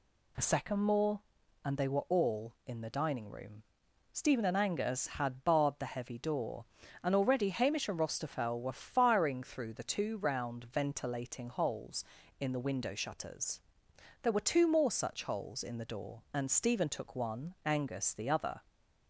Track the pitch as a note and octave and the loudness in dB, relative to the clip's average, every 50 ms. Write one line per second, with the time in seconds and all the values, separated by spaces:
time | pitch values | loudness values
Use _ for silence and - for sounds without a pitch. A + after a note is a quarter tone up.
0 | _ _ _ _ _ _ _ - - - E3 C#3+ - - G#3 G3+ G#3 G#3 G#3 G#3 | _ _ _ _ _ _ _ -4 2 2 2 2 2 -2 -2 0 2 2 4 4
1 | G#3 G#3 G#3 G3+ _ _ _ _ _ _ _ _ - C#3 C#3 C3+ C#3 C3+ C3+ C#3+ | 4 2 0 -4 _ _ _ _ _ _ _ _ -4 -4 0 0 0 0 0 -2
2 | - _ F3+ F3+ D3+ A#2+ A2 G#2+ A2 A2+ _ _ _ - B2 A2+ A2+ A2+ - C#3 | 0 _ 2 4 4 2 2 -2 -6 -10 _ _ _ -8 -8 -6 -6 -4 -2 -2
3 | D#3 D#3+ C#3+ A#2+ G#2+ G#2 A2+ - - G#2+ G#2+ G#2 - _ _ _ _ _ _ _ | 0 0 -2 -4 -6 -10 -10 -10 -12 -12 -14 -18 -20 _ _ _ _ _ _ _
4 | _ _ _ - - D4+ C#4+ A#3 G#3+ F#3 F3+ G3 G#3 G3 F3 C#3+ G#2+ A#2+ B2+ - | _ _ _ 0 2 2 4 4 2 2 2 2 2 2 0 0 0 0 0 -2
5 | - - - - C#3+ C3+ C3 C3 _ F3 E3 D#3 D3+ C#3+ C#3 _ C#3 B2 - C3+ | -4 -6 -2 -2 -2 -2 -2 0 _ 4 6 6 6 4 2 _ -8 -6 -4 -6
6 | A#2+ - A#2+ A#2 - D#3 D3+ C3+ A2+ A#2 A#2 A2+ A2+ _ _ - - - - - | -6 -6 -8 -6 -2 -2 0 0 -2 -4 -6 -8 -10 _ _ -20 -20 -20 -18 -4
7 | - F3+ F#3+ G3+ G3 A3+ C4+ A#3+ G#3+ G3 E3+ - A#3+ C#4+ D4+ D4+ - - F#3 E3 | 0 4 4 4 6 4 4 4 2 0 2 4 2 4 4 2 -2 -2 0 0
8 | D#3+ D3+ - - - C#3+ - - A#2+ A#2 A#2+ A#2+ A#2+ C3 C3 - - - - B3+ | 0 0 0 -4 -6 -6 -2 -2 0 0 0 -2 -2 -4 -6 -6 -14 0 4 6
9 | B3 B3 A3+ G3+ E3 C#3+ C3 B2+ C3 - - - A#2+ A2 A2 - - - - - | 6 6 6 6 4 4 2 -2 -8 -10 -8 -6 -6 -6 -6 -8 -6 -4 -2 -2
10 | G#3 G#3+ A3 G3+ F#3+ D3 C3+ B2+ B2 A#2+ A#2+ A#2+ A#2 A#2 - D3+ C#3+ C#3+ C#3 - | 0 -2 -2 0 0 0 0 0 -2 -4 -6 -8 -12 -4 -2 0 0 0 -2 -2
11 | - B2 A#2+ A#2+ A#2+ A#2+ - - A#2+ A#2+ B2 - E3+ C#3 A2+ G#2+ A#2 - - - | -4 -4 -2 -4 -6 -8 -8 -10 -10 -8 -2 0 0 0 0 -2 -8 -8 -10 -10
12 | - - - - - - _ _ C#3 C3 B2+ B2+ B2 C#3 C3+ C3 A#2 F2+ G2 - | -10 -10 -20 -20 -20 -20 _ _ -4 -2 -2 0 0 0 0 0 -2 -4 -4 -4
13 | - A2 - - - F2+ - - - - - - _ _ _ _ _ _ _ - | -6 -6 -6 -10 -12 -12 -8 -8 -6 -6 -6 -10 _ _ _ _ _ _ _ -20
14 | - - - _ - A#3+ G3 G#3 - - - E4+ E4+ D#4+ D#4+ D#4+ D4+ A#3 - - | -20 -20 -20 _ -2 0 0 2 0 2 4 4 6 6 6 6 4 4 2 0
15 | - - - - - - A#2 G2+ - - A2 - - - A#2+ A#2 A#2 - A2+ G2+ | -4 -4 -4 -6 -4 -4 -4 -4 -4 -8 -8 -8 -8 -6 -6 -8 -6 -6 -6 -6
16 | G2+ G#2 G#2+ A2 - _ - C#3+ C3+ C3 - - - A#3 A#3+ G3+ E3+ D3+ - - | -6 -8 -10 -12 -14 _ -4 -4 -2 2 0 2 2 2 2 2 0 -2 -2 -6
17 | - - - B2+ A#2+ A2+ A2 A#2+ C#3+ F3 F#3 _ _ D#3 D3+ D3 C#3+ - F2+ F#2+ | -8 -8 -4 -4 -2 -2 -4 -6 -8 -10 -12 _ _ 0 0 0 0 -2 -4 -4
18 | - - - - A2 B2+ D3+ D#3 - C#2+ - - _ _ _ _ _ _ _ _ | -4 -4 -4 -2 0 0 0 0 0 -4 -6 -6 _ _ _ _ _ _ _ _
19 | _ | _